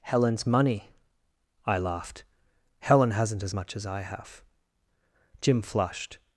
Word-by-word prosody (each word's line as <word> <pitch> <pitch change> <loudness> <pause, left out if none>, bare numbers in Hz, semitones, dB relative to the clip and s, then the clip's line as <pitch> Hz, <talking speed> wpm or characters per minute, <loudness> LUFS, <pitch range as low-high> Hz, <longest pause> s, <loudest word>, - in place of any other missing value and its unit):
"Helen's 120 -3 +1
money?" 120 -5 +2 0.7
I - - +2
laughed. 90 -2 -6 0.6
"Helen 135 -4 +6
hasn't 110 -2 -1
as 100 +1 -5
much 95 +1 -7
as 100 0 -7
I 95 +1 -6
have." - - -12 1.0
Jim 125 -5 +3
flushed. - - -4
110 Hz, 120 wpm, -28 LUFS, 95-120 Hz, 1.0 s, Helen